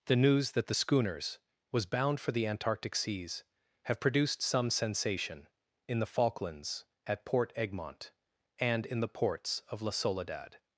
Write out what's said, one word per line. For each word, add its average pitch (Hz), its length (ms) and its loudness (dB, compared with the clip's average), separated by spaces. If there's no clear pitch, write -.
The 131 100 6
news 139 380 6
that 113 140 2
the - 80 0
schooners 101 640 0
was 113 140 0
bound 139 360 0
for - 100 -2
the 117 160 2
Antarctic 107 480 -2
seas 92 480 -4
have - 160 -2
produced 143 420 2
some 123 300 0
sensation 98 800 -2
in 120 100 0
the 110 80 0
Falklands, 90 760 -2
at - 200 -2
Port 120 320 0
Egmont, 95 560 -6
and 117 260 0
in 117 160 -4
the 110 80 0
ports - 600 -2
of 107 120 -8
La 107 100 -2
Soledad. 87 680 -4